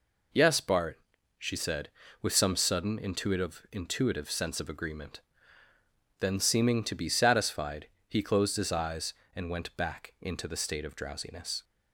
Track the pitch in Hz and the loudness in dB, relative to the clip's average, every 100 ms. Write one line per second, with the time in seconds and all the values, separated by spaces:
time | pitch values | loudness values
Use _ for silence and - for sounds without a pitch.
0 | _ _ _ 120 165 151 - 92 82 - | _ _ _ 6 6 4 2 2 0 -8
1 | _ _ _ _ - 92 - 76 - _ | _ _ _ _ -6 -4 -2 -4 -6 _
2 | - - 101 - 98 90 - 90 101 107 | -20 -4 2 4 4 4 2 2 0 -2
3 | 101 87 104 92 87 - - 101 87 - | -4 -2 0 0 -2 -6 -10 -10 -6 0
4 | 127 78 71 - 85 - 76 76 82 78 | 0 0 -4 -4 -4 -4 -6 -6 -6 -6
5 | 71 - _ _ _ - - _ _ _ | -12 -16 _ _ _ -20 -20 _ _ _
6 | _ _ 95 98 - 117 117 120 - 85 | _ _ -2 2 2 4 4 4 0 -4
7 | 82 - 120 117 - - 73 76 - _ | -2 4 6 6 2 -4 -6 -6 -12 _
8 | _ 107 - 101 101 - 95 85 80 80 | _ -2 2 2 2 0 -2 -2 -2 -4
9 | - - _ - 87 85 - - 82 78 | -8 -10 _ -8 -4 -4 -6 -4 -4 -4
10 | - _ 90 82 80 80 - 76 76 - | -16 _ -6 -6 -6 -6 -4 -4 -6 -8
11 | 69 - - 90 - - _ _ _ | -10 -8 -10 -12 -8 -8 _ _ _